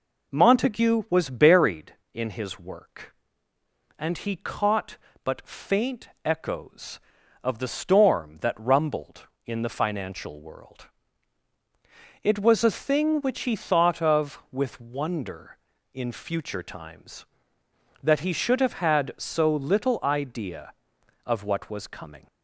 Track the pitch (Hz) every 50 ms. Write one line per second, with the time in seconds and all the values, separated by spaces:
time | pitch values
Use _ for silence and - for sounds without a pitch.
0 | _ _ _ _ _ _ - 147 170 226 262 247 - 262 202 - 233 233 226 226
1 | - _ 180 185 160 139 127 107 151 156 180 180 156 110 87 78 76 - - _
2 | _ _ _ - 117 110 92 117 104 95 - - 85 90 87 85 - _ _ -
3 | - - _ _ _ _ _ _ _ _ _ _ _ _ _ _ _ _ _ -
4 | 156 165 175 - - 202 196 - _ - - - 208 208 214 214 - - - _
5 | _ _ _ _ _ - 131 - - - - - - - 196 202 233 262 262 -
6 | - - _ _ _ 147 160 - - 117 90 78 78 - _ - - - - -
7 | _ _ _ _ _ _ _ _ - 127 120 110 131 123 - - - - 185 202
8 | 214 185 117 87 78 76 78 87 - 117 - - 110 120 131 143 160 151 - 82
9 | 76 - - - - _ _ _ _ - 117 113 117 117 - - 120 107 104 101
10 | 95 95 92 - - 87 73 73 76 78 80 82 82 - - - - _ _ _
11 | _ _ _ _ _ _ _ _ _ _ _ _ _ _ _ _ _ _ _ -
12 | - - _ _ _ 208 208 208 190 226 226 - - 226 - - - - 277 294
13 | 302 311 311 302 277 262 262 - - 247 226 - - - 185 165 170 175 170 -
14 | 165 156 156 151 151 143 - - _ _ - 131 139 127 - - 117 117 120 135
15 | 147 165 180 160 117 98 87 80 - - - _ _ _ _ _ _ _ _ 131
16 | 123 123 117 - - - 165 165 - - - 92 87 - - 87 80 80 82 82
17 | - - - - - _ _ _ _ _ _ _ _ _ _ _ _ _ _ _
18 | - 143 151 - 143 185 170 - - - 247 247 269 240 - - 180 160 151 147
19 | 139 135 - - - - - - 156 156 156 147 135 143 185 214 - 262 240 -
20 | - 139 147 147 143 127 117 120 104 92 82 76 69 - - _ _ _ _ _
21 | _ _ _ _ _ - 120 101 104 101 101 98 - - 107 104 - - - -
22 | 82 76 73 69 78 _ _ _